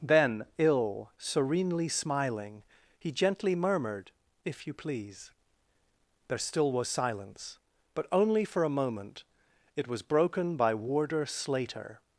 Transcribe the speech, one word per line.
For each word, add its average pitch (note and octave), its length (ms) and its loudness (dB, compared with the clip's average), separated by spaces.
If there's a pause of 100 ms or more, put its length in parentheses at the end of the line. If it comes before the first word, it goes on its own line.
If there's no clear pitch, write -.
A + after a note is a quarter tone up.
Then, C#3 440 4 (120)
ill A2+ 600 2
serenely E3+ 720 0
smiling, A2+ 760 -4 (340)
he E3 140 -6
gently F#3+ 440 2
murmured, D#3 560 -2 (320)
"If - 220 -8
you D3+ 80 -8
please." A2 580 -8 (960)
There B2 100 -2
still D3 340 0
was B2 180 0
silence, G#2 680 -4 (360)
but - 180 -4
only G#3+ 320 4
for F3+ 200 0
a D3+ 60 2
moment. B2 560 -4 (500)
It D3 120 -4
was A#2+ 140 -4
broken F3 540 2
by A2+ 180 4
Warder C#3+ 520 0
Slater. A2+ 760 -6 (180)